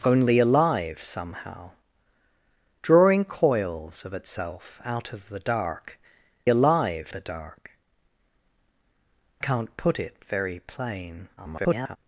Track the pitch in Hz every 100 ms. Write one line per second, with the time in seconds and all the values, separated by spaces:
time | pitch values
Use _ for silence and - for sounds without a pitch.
0 | 127 127 120 120 117 135 165 120 82 78
1 | - 92 87 87 95 90 90 _ _ _
2 | _ _ _ _ _ _ _ _ - 165
3 | 190 196 196 - 151 117 92 80 80 -
4 | 92 95 - - 87 82 - - 123 120
5 | - 107 98 101 - 117 87 78 - -
6 | _ _ _ _ - 117 143 165 113 82
7 | 78 95 - 82 80 - - _ _ _
8 | _ _ _ _ _ _ _ _ _ _
9 | _ _ _ _ - 123 113 - 170 -
10 | 82 _ - 98 95 87 - - 123 98
11 | 87 85 90 - 85 78 131 123 131 -